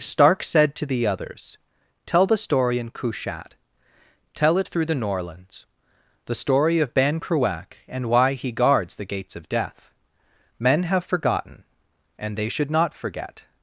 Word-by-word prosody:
Stark 150 +6 +5
said 150 -2 +4
to - - -3
the 125 -5 -1
others, 95 -3 -4 0.5
"Tell 175 +3 +4
the 225 +3 +3
story 125 -9 +2
in 115 -1 -7
Kushat. 115 -1 -7 0.8
Tell 155 +3 +3
it 190 - 0
through 165 -2 -2
the 160 - 0
Norlands, 95 - -6 0.6
the 120 - -3
story 150 +7 +3
of 145 -6 -1
Ban 145 +4 +2
Cruach 120 - -2
and 125 -2 -6
why 130 +3 +4
he 130 -1 -5
guards 115 -5 +2
the 105 - -8
Gates 95 -1 -7
of 80 -2 -13
Death. - - -4 0.7
Men 135 +9 +3
have 180 0 0
forgotten. 180 -3 -2 0.5
And 105 0 -7
they 105 +1 -2
should 145 +4 -2
not 160 0 +1
forget." - - -9
130 Hz, 160 wpm, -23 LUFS, 110-155 Hz, 0.8 s, Stark